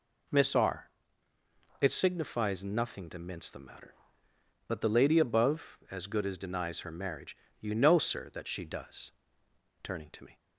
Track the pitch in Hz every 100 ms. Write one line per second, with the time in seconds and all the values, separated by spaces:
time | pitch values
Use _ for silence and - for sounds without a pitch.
0 | _ _ _ 143 131 127 107 - - _
1 | _ _ _ _ _ _ _ _ 135 -
2 | 185 180 156 123 104 95 98 107 120 -
3 | 85 85 87 85 - 73 67 - - _
4 | _ _ _ _ _ _ - 113 113 113
5 | 139 165 135 113 123 160 - - - 95
6 | 98 107 98 92 92 92 85 85 87 82
7 | 95 73 - - _ _ 107 107 139 170
8 | - - 71 85 - - 82 82 69 -
9 | - _ _ _ _ _ _ _ - 87
10 | 78 - - _ _